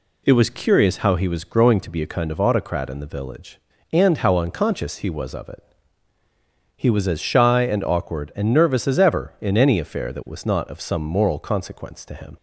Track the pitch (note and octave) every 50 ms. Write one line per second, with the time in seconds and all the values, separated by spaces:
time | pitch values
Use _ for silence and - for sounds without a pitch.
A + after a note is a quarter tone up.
0 | _ _ _ _ _ D3 C3 A#2+ A#2 - - - - A3 G#3 D#3+ A2 F#2 - -
1 | - G#2+ F#2 E2+ F#2+ F2+ E2+ E2 E2 _ - A2+ A#2 B2 A#2 F#2+ - - E2+ E2
2 | D#2 D#2 - - E2 D#2 D#2 D#2+ G2 A2+ B2 A2 - - F2+ D2 C2+ A#1+ C2+ C#2+
3 | D2 D2+ - C#2+ C2+ C2 A#1+ - - - - _ _ _ _ _ _ _ - E3
4 | G3 G3 E3 - - G#2 F#2 F2 E2+ E2+ - - G#3 A3+ G3 - - D#2+ - -
5 | - F#2+ D#2+ D2+ C2+ C2 D2+ B1+ G#1+ - - - _ _ _ _ _ _ _ _
6 | _ _ _ _ _ _ _ _ _ _ _ _ _ _ _ _ - B2+ G#2+ G#2
7 | F#2 F#2+ E2 D#2 - - - C3 A#2+ A#2+ B2 B2 B2 A#2+ G#2 G2+ - C2+ F2 E2+
8 | - - E2+ D2+ D2 D2 - - G#2 A2 A#2+ D3 E3+ D#3 C3 A#2+ - C#3+ C3 D#3
9 | F#3+ E3+ G2 D#2 B1+ D2 _ _ - G2+ F#2+ A2 C3 C#3+ A2+ F2 D2+ - - D2
10 | A#1+ A#1+ C2 C2+ - - - - - A2 G2+ F2 - - D2 - - - G2+ D#2+
11 | D2+ D2+ E2 G2 G#2+ F#2 D#2 D2 - - A2 G2 - - - - - - - -
12 | - - E2+ - E2 E2 D#2 -